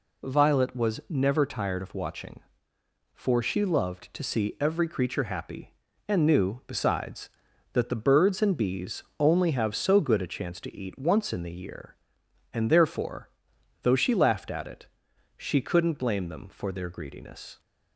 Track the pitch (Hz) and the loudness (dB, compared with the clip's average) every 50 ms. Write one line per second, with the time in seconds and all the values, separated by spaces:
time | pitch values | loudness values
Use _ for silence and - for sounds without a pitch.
0 | _ _ _ _ - 131 131 147 143 151 147 135 127 123 - 123 117 113 110 120 | _ _ _ _ -10 -2 2 4 4 6 6 4 2 0 0 0 0 0 0 -4
1 | - _ 160 135 135 139 139 156 143 139 - 110 101 98 92 92 92 - - 95 | -8 _ -2 0 2 2 2 2 0 0 -2 -4 -2 -2 -2 -2 -4 -6 -6 -6
2 | 90 78 - - - - - - _ _ _ _ _ _ _ _ _ _ _ _ | -6 -4 -6 -8 -14 -14 -14 -16 _ _ _ _ _ _ _ _ _ _ _ _
3 | _ _ _ - - 135 123 120 117 - - 208 208 190 170 135 95 90 90 - | _ _ _ -4 0 2 2 2 0 0 0 0 0 2 2 0 0 -2 -4 -8
4 | - - - - 147 - - 113 104 104 - _ 143 156 165 165 170 160 - - | -14 -18 -12 -8 -8 -2 0 0 0 0 -2 _ -2 -2 0 0 -2 -2 0 -2
5 | 127 127 - - 123 - 98 87 - - - - - - _ _ _ _ _ _ | -2 -2 0 -4 -4 -2 -4 -6 -6 -8 -12 -12 -12 -16 _ _ _ _ _ _
6 | _ - 208 180 151 156 160 113 92 92 110 127 _ - 123 - - 123 87 78 | _ -2 2 2 4 6 6 4 4 2 0 -6 _ -8 -6 -2 0 0 0 0
7 | 76 85 110 - - - _ _ _ _ _ _ _ _ _ 123 117 - 120 113 | -4 -8 -10 -14 -16 -18 _ _ _ _ _ _ _ _ _ -2 0 0 -4 0
8 | 107 139 135 147 175 208 190 - 214 208 180 131 110 92 92 92 95 - - - | 2 4 4 6 4 2 2 2 0 0 2 0 0 -2 -2 -4 -6 -8 -10 -12
9 | - _ _ _ 147 151 170 185 180 170 139 127 113 107 104 - - - 196 202 | -14 _ _ _ 4 4 4 4 2 2 2 2 0 0 -2 -2 0 4 4 4
10 | 151 127 113 98 92 - - - 98 87 90 - - - - - 98 92 - - | 4 4 2 2 2 -4 -4 -6 -6 -6 -6 -8 -12 -12 -10 -8 -10 -8 -8 -4
11 | 131 160 202 220 208 - - 90 85 85 85 90 92 - - - - - _ _ | 0 2 2 2 0 -2 -4 -4 -4 -6 -8 -8 -10 -10 -10 -12 -14 -16 _ _
12 | _ _ _ _ _ _ _ _ _ _ - 117 113 110 151 175 165 151 - - | _ _ _ _ _ _ _ _ _ _ -4 -2 2 4 6 4 4 4 2 -6
13 | 87 - - - - _ _ _ _ _ _ _ _ _ _ _ - 123 127 131 | -6 -4 -6 -12 -14 _ _ _ _ _ _ _ _ _ _ _ 2 2 4 4
14 | - - 240 202 151 123 107 95 - - 87 78 85 76 - _ - _ _ _ | 4 2 4 4 4 4 4 0 -4 -8 -8 -6 -6 -8 -12 _ -18 _ _ _
15 | _ _ _ _ _ _ _ _ - - - 139 135 - - 170 165 170 151 - | _ _ _ _ _ _ _ _ -6 0 0 0 0 2 2 2 2 2 -2 0
16 | 131 120 104 101 92 85 82 71 - 95 - - - 98 92 92 90 90 90 - | -2 0 0 0 -2 -4 -8 -10 -12 -16 -12 -6 -6 -4 -4 -4 -6 -6 -6 -8
17 | 78 69 - - - - - - - - - _ _ _ _ _ _ _ _ | -10 -10 -10 -12 -14 -14 -14 -14 -16 -16 -18 _ _ _ _ _ _ _ _